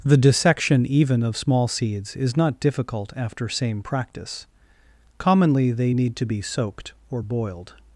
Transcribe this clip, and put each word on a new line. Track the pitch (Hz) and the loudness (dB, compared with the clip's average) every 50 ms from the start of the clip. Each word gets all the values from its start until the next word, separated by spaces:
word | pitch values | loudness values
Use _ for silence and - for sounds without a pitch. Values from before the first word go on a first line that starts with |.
| - | 4
The | 135 147 | 6 4
dissection | 139 123 139 127 - - 175 160 - - - 151 127 123 | 8 8 6 4 6 4 2 2 2 2 2 2 2 2
even | 123 139 147 156 131 131 117 113 | 2 2 2 4 4 2 0 0
of | 117 107 | -2 -4
small | - - 143 127 127 123 | -2 0 0 2 2 2
seeds | 117 - - 123 110 104 101 98 - - | 0 -2 -4 -4 -4 -4 -6 -8 -10 -6
is | - 131 127 117 | -4 -4 -2 0
not | 156 165 156 127 _ | 0 0 0 -2 _
difficult | - 143 - - 120 - 120 107 101 - - | -2 -2 0 -2 -6 -6 -6 -8 -8 -8 -8
after | 127 123 110 - - 123 107 | -8 -8 -8 -6 -8 -8 -6
same | - - 131 117 110 101 | -4 -4 -4 -4 -4 -6
practice. | 98 - 139 131 120 _ - - - - - - - _ _ _ _ _ _ _ _ _ _ _ _ _ _ _ | -6 -6 -6 -6 -6 _ -12 -14 -14 -12 -14 -16 -16 _ _ _ _ _ _ _ _ _ _ _ _ _ _ _
Commonly | - 185 190 190 185 156 139 135 131 127 | 2 2 4 6 4 4 4 2 2 0
they | 120 117 123 123 | 0 0 0 0
need | 123 120 127 123 117 | 2 0 0 -2 -2
to | - 127 | -4 -4
be | 110 113 104 | -4 -4 -6
soaked | 98 - - - 120 101 - - - - - _ _ _ | -6 -6 -4 -4 -4 -4 -6 -12 -18 -18 -20 _ _ _
or | 135 120 | -10 -10
boiled. | 107 104 120 117 113 101 90 85 90 - - - _ _ _ | -8 -6 -4 -4 -4 -6 -8 -12 -16 -18 -20 -20 _ _ _